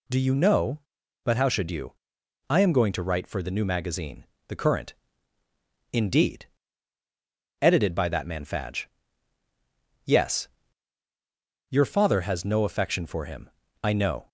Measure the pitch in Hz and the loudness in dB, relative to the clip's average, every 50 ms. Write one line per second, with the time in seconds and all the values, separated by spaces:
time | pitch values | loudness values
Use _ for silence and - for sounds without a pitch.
0 | _ _ 123 131 131 131 135 139 160 208 185 98 85 110 147 - _ _ _ _ | _ _ -2 0 2 2 2 4 4 4 4 4 2 -2 -4 -8 _ _ _ _
1 | _ _ _ _ _ 123 117 117 135 135 - - 92 82 90 76 65 - _ _ | _ _ _ _ _ -2 0 2 0 0 0 -2 -4 -4 -4 -6 -8 -10 _ _
2 | _ _ _ _ _ _ _ _ _ _ 139 170 202 185 147 135 113 104 92 - | _ _ _ _ _ _ _ _ _ _ 2 2 4 4 4 4 2 2 0 -2
3 | 87 92 90 92 92 - - 101 87 92 92 104 107 92 90 87 82 87 80 90 | -2 0 -2 -2 -2 -4 -6 -6 -4 -2 -2 -2 0 0 -2 -2 -2 -4 -4 -4
4 | 80 71 64 - - _ _ _ _ - 101 - - 151 131 73 58 - - _ | -6 -8 -8 -14 -18 _ _ _ _ -12 -10 -2 0 0 0 0 -4 -12 -18 _
5 | _ _ _ _ _ _ _ _ _ _ _ _ _ _ _ _ _ _ - 120 | _ _ _ _ _ _ _ _ _ _ _ _ _ _ _ _ _ _ -2 0
6 | 110 95 98 147 - - - - - _ _ _ _ _ _ _ _ _ _ _ | 0 2 2 2 2 2 -2 -10 -20 _ _ _ _ _ _ _ _ _ _ _
7 | _ _ _ _ _ _ _ _ _ _ _ _ 139 165 175 127 107 95 85 95 | _ _ _ _ _ _ _ _ _ _ _ _ 4 4 4 4 2 2 0 0
8 | 90 87 82 80 67 85 82 78 76 - - 80 65 58 58 - - _ _ _ | -2 0 -2 -4 -4 -4 -8 -8 -6 -6 -6 -6 -6 -6 -10 -10 -12 _ _ _
9 | _ _ _ _ _ _ _ _ _ _ _ _ _ _ _ _ _ _ _ _ | _ _ _ _ _ _ _ _ _ _ _ _ _ _ _ _ _ _ _ _
10 | _ - 135 110 69 64 - - - _ _ _ _ _ _ _ _ _ _ _ | _ 2 2 2 4 0 -6 -8 -8 _ _ _ _ _ _ _ _ _ _ _
11 | _ _ _ _ _ _ _ _ _ _ _ _ _ _ 127 139 143 - - 202 | _ _ _ _ _ _ _ _ _ _ _ _ _ _ 2 2 2 2 2 2
12 | 208 180 117 95 85 90 95 87 - 101 107 107 107 98 - - 95 - - 98 | 2 4 2 0 0 -2 -4 -2 -2 0 0 0 0 0 0 -2 -4 -2 -4 -6
13 | 85 - - 82 76 76 78 58 60 - _ _ _ _ _ _ - 107 107 104 | -6 -6 -6 -6 -6 -6 -10 -12 -14 -20 _ _ _ _ _ _ -2 0 2 2
14 | 101 92 71 58 - _ | 2 0 0 -4 -8 _